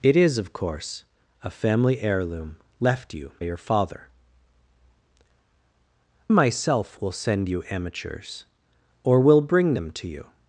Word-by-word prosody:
It 135 +4 +6
is, 165 -9 +5
of 100 -5 -7
course, 85 -5 -7 0.4
a - - -8
family 120 +4 +1
heirloom 85 -6 -3 0.2
left 125 0 0
you 70 -4 -12
your 85 0 -5
father. 80 - -2 2.2
“'myself - - +2
will 95 - -4
send 100 +1 -2
you 90 -1 -4
amateurs, 90 -2 -9 0.6
or 125 0 +5
will 150 +3 +8
bring 170 0 +3
them 80 -8 -6
to - - -10
you. - - -12
105 Hz, 125 wpm, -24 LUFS, 85-130 Hz, 2.2 s, will